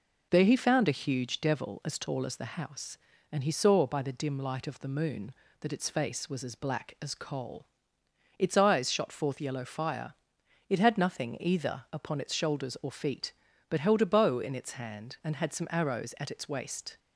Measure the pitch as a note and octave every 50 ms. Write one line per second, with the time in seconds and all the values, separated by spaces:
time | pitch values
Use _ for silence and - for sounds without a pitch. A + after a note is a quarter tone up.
0 | _ _ _ _ _ _ - F3+ F#3+ G3+ B3+ B3 - B3 B3+ C4 A3 D#3 C3+ -
1 | - D3 C3+ B2+ B2+ B2 - - - D#3 D3+ C3+ - - G2 - - - - -
2 | - D#3 C#3+ C3 C3 C3 - - C3 A#2+ - F3 D3+ - C#3+ - - - - _
3 | _ _ _ _ _ _ - D3 B2+ D#3 D#3 - - G#3 G3+ F#3+ C#3+ A#2+ - C#3+
4 | B2+ C#3 B2+ - D#3 D3 C#3 C3+ C3+ C3+ C3 C3 - D3+ C3+ - - C#3 C3+ C#3+
5 | D#3+ D#3 A#2 G#2 G2 - - _ _ _ _ _ - C#3+ D3+ - - - - D#3
6 | D3 A2 B2 - - - C#3+ A#2+ C3 B2 A2 _ - C#3 B2+ A#2 - - - _
7 | D3+ C#3+ - _ - - D3 C3+ B2 - - - - _ _ _ _ _ _ _
8 | _ _ _ _ _ _ _ _ G3 F3 - G3+ G3 G#3 F#3+ C3+ B2+ - - -
9 | D3+ - - - D#3+ C#3+ C3 - D3+ C3+ C3 C3 B2 - - - D#3 D#3+ C3+ A#2
10 | A#2+ - - _ _ _ _ _ _ _ _ _ _ _ G3 E3+ G#3 A#3 A3 F#3+
11 | F3+ F#3 - - B2 A#2 - - - E3+ F#3 F3 C#3+ C3 - - - _ - D3+
12 | - - D#3 C#3+ - - - - E3+ D#3 D3 C#3 C#3 B2+ A#2 - - C3+ - -
13 | - D3 B2 - - - _ _ _ _ _ _ _ _ E3 D3 C#3+ G3+ A3 G#3
14 | A3 F3+ - G#3 A3 E3+ B2+ B2 - C3+ C3+ B2+ - - - - A#2+ A2 G#2+ G#2
15 | G#2+ B2 - _ - D#3 D3+ C3+ F3 D3+ - - E3+ - - E3+ E3 C#3+ B2 A2+
16 | A2+ A#2 - - D3 - - - - - D3 C3 A2+ - - - - - - _
17 | _ _ _